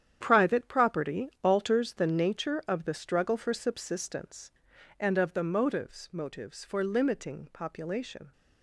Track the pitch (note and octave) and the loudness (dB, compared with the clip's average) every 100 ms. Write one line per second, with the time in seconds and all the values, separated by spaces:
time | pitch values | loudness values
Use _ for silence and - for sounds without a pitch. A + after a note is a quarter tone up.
0 | _ _ - A3+ F3+ B3 - C4 A#3 F3 | _ _ 4 6 8 4 0 2 2 2
1 | D3+ E3+ C4+ _ F#3 G3 G3+ A3+ A#3+ - | -2 -4 -6 _ 4 4 4 2 2 0
2 | E3+ E3 E3+ G#3+ D4+ D4+ - F3 E3 D#3 | 0 2 0 0 -4 -4 -2 -4 -4 -6
3 | - F3 F3+ A3+ - A#3 B3 - - F3+ | -2 -2 0 -2 -2 -2 -4 -4 -6 -6
4 | - - - - - _ _ - - _ | -6 -10 -10 -18 -20 _ _ -20 -20 _
5 | G3+ F#3+ F3+ F3+ E3+ G3 C4+ E3+ - - | 0 2 2 0 0 2 2 0 -6 -14
6 | - F3 C#3+ - G#2 - - G3 G3 A3 | -12 -8 -8 -8 -12 -12 -6 -2 0 2
7 | C#4 G#3+ D3+ D3 D3 - D#3+ - D#3+ G#3+ | 0 -2 -6 -10 -14 -10 -10 -8 -6 -6
8 | B3 - C#3+ _ _ _ | -6 -14 -18 _ _ _